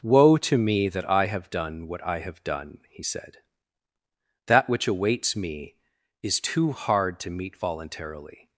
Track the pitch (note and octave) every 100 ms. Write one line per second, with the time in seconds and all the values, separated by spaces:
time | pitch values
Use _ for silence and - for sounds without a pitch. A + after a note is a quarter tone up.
0 | A2+ C3 D3+ D#3 - C3 G#2+ G#2 G2 F#2+
1 | F2+ F#2+ F#2+ G2 F2+ F2+ D#2+ D#2+ E2 E2+
2 | F2+ F2 F2 E2 - C#2+ D2 - _ -
3 | E2 - - - _ _ _ _ _ _
4 | _ _ _ _ - A#2+ - A#2+ - F#2
5 | G2+ A#2+ - G#2+ F2 D2+ C#2+ _ _ _
6 | _ _ G#2+ - - E3 E3 C3 - G#2
7 | F#2+ F2 F2+ F2+ F#2 _ F2+ D#2+ D#2+ -
8 | D#2+ D2+ D2 - _